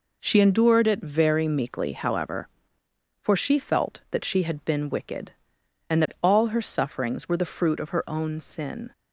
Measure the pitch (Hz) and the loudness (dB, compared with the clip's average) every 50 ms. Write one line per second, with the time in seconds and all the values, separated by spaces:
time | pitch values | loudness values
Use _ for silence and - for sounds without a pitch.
0 | _ _ _ _ - - - 202 202 196 185 220 233 233 226 226 226 220 208 - | _ _ _ _ -6 2 4 6 6 6 4 6 4 6 6 4 4 2 0 0
1 | - 151 139 156 160 156 156 160 160 156 151 143 120 - - - 90 71 - - | -4 -4 0 2 2 4 2 2 0 0 0 -2 -2 -4 -4 -4 -4 -4 -4 -4
2 | - 120 113 90 78 - - 95 - _ _ _ _ _ _ _ _ _ _ _ | -2 -2 -2 -2 -2 -4 -6 -8 -8 _ _ _ _ _ _ _ _ _ _ _
3 | _ _ _ _ _ - 202 - - - 277 285 - - 151 - - - - - | _ _ _ _ _ 0 2 2 2 0 0 0 2 0 0 0 0 -2 -6 -16
4 | _ _ - 160 - - - 190 165 165 160 147 _ - 151 147 147 143 139 113 | _ _ -6 -4 -4 0 0 0 0 0 -4 -4 _ -2 -2 -2 -2 -4 -4 -6
5 | - - - - - - - _ _ _ _ _ _ _ _ _ _ _ 160 165 | -6 -8 -10 -10 -10 -12 -18 _ _ _ _ _ _ _ _ _ _ _ 2 2
6 | 160 - - _ - 180 202 214 233 226 214 233 226 - - - 135 147 - - | 2 0 0 _ 2 4 4 4 2 2 -2 -4 -4 -2 -2 -2 -2 -2 -2 -4
7 | 127 117 127 139 - - 175 165 175 - - - 180 160 151 - - - - 170 | -4 -4 -4 -6 -4 -4 -2 -2 -2 -6 -2 -2 0 0 0 -2 -4 -4 -4 -4
8 | - - 156 156 160 156 156 156 - - - - 151 135 135 - 104 - _ _ | -4 -2 -4 -4 -4 -4 -6 -6 -10 -10 -8 -8 -8 -6 -8 -8 -12 -14 _ _
9 | _ _ | _ _